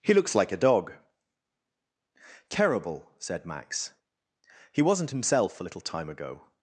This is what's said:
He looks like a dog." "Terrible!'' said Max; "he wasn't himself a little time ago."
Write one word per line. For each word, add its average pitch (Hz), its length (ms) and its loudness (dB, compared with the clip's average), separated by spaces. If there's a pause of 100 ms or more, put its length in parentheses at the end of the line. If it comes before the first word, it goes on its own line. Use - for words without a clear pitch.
He - 120 2
looks 101 220 2
like 101 160 4
a 95 60 -4
dog." 110 360 4 (1600)
"Terrible!'' 104 680 -2
said - 260 -8
Max; - 480 -10 (760)
"he 147 100 0
wasn't 170 300 2
himself 127 480 0
a - 40 -10
little 90 200 -12
time 80 280 -8
ago." 71 400 -12 (140)